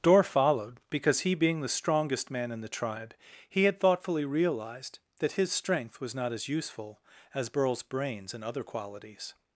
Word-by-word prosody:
Dor 190 +4 +10
followed 135 - +2
because 150 -1 +3
he 185 0 +2
being 165 -2 +2
the 130 - -4
strongest 155 -2 +1
man 120 -2 -3
in 115 -1 -7
the 110 - -10
tribe 115 -1 -5 0.3
he 195 +1 +4
had 200 -1 +4
thoughtfully 180 -5 +3
realized 130 -5 -2 0.2
that 150 - 0
his 190 -2 +1
strength 150 -13 -1
was 130 -1 -6
not 125 -2 -2
as 110 - -5
useful 115 -8 -5 0.4
as 130 -4 -2
Burl's 130 -3 0
brains 130 -8 -5
and 120 -2 -11
other 115 +2 -5
qualities. 105 -1 -10
130 Hz, 175 wpm, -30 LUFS, 115-160 Hz, 0.4 s, Dor